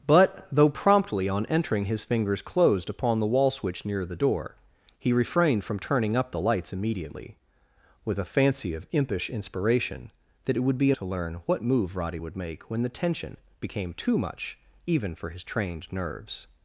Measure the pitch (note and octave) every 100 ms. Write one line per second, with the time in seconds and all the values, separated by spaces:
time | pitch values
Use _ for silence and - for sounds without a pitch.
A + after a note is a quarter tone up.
0 | - D#3 F#3+ - - C3 D3+ - G3 G3+
1 | F#3+ G2+ F#2+ G2 G#2+ D#3+ D#3+ G#2 G2 A2
2 | - A#2 G2+ G2 - F3+ E3+ G2 F#2+ -
3 | B2 A2+ G#2+ B2+ C3+ - F#2+ F2 G#2 G2+
4 | F2+ F2+ C#3 F#2 C#2+ - _ _ _ _
5 | B2+ A#2+ A#2 F3 E3+ A2 - G#2 - C3+
6 | G#2+ A#2 B2+ E2 G2 G#2 - F#2+ A2 G#2
7 | D2+ - - - _ _ _ _ _ _
8 | - G2 F#2 C#3+ C3+ C3 G2 D#2+ - D3+
9 | C3+ F#2+ - G#2+ - F#2 G#2 A#2+ - C2+
10 | B1 _ _ _ - B2+ B2+ B2+ C#3 C3+
11 | F#2 F#2 E2+ E2+ - F3+ A#2 C3 F2+ F#2
12 | E2+ E2 E2 F#2 F2 D#2+ - A2 B2 -
13 | F3 E3 - - _ _ F#2+ A2 F2+ -
14 | - A3 F#2 - - - _ _ - D#3+
15 | G2+ E2 E2+ F2 - A#2+ F#2+ E2 - F#2+
16 | F2 A1 G#2+ - - _